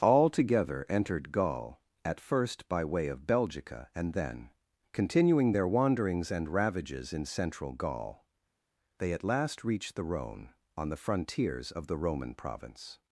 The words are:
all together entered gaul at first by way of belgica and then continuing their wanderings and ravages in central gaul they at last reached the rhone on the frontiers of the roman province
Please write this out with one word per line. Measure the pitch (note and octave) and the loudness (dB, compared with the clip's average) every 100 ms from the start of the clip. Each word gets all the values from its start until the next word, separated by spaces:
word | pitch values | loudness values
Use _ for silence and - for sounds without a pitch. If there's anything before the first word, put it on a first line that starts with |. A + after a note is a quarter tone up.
all | G2+ C3+ D#3 | 8 8 6
together | - B2 A#2 E2+ C2+ - | 4 4 2 2 -4 0
entered | G2+ G2+ E2+ C#2+ | 0 2 -2 -2
gaul | G#2 F2+ B1 A1+ C2+ _ _ | 0 0 -2 -8 -14 _ _
at | E2 - | -6 -6
first | - C3+ B2 - - | -2 0 0 -6 -4
by | F2 | -2
way | D#2 E2+ D2+ | 0 -2 -2
of | C2 D2 | -4 0
belgica | B2 A2+ D2 - A#1+ B1+ | 0 0 -6 -10 -14 -10
and | E2+ F2 | -4 -2
then | F2 C#2+ A#1+ A#1 _ _ _ _ | -2 -4 -6 -14 _ _ _ _
continuing | - G2 E3+ F3 D#3 B2 | -2 2 6 6 6 6
their | G2+ F2+ | 4 4
wanderings | A#2 C3+ A#2+ G2 F2 E2 | 4 4 4 2 0 0
and | F2+ D#2 | -2 0
ravages | F#2 G#2+ F2+ C#2+ C2+ B1+ | 2 2 -2 -6 -8 -6
in | D#2+ D2 | -4 -4
central | - F2 - C#2+ | -2 -2 -4 -8
gaul | B1+ D#2+ A#1+ G#1+ - _ _ _ _ _ _ _ _ | -4 -4 -4 -8 -12 _ _ _ _ _ _ _ _
they | F#2 | -2
at | E2+ | 0
last | F#2+ B2+ D3 - | 0 0 0 -4
reached | A#2 G#2+ - - | -2 -2 -4 -6
the | |
rhone | E2 E2 A#1+ G#1 - _ _ - | -2 -2 -4 -8 -14 _ _ -6
on | D2+ | -4
the | D#2 | -4
frontiers | - G2 D#2 - G#2+ B1 A#1+ | -2 0 -2 -2 -2 -2 -8
of | E2+ D2+ | -10 -4
the | D#2 | -2
roman | E2+ D2 B1 | 0 -2 -6
province | A#1+ C2+ G#1+ B1 A1 - - _ | -8 -8 -8 -12 -16 -18 -18 _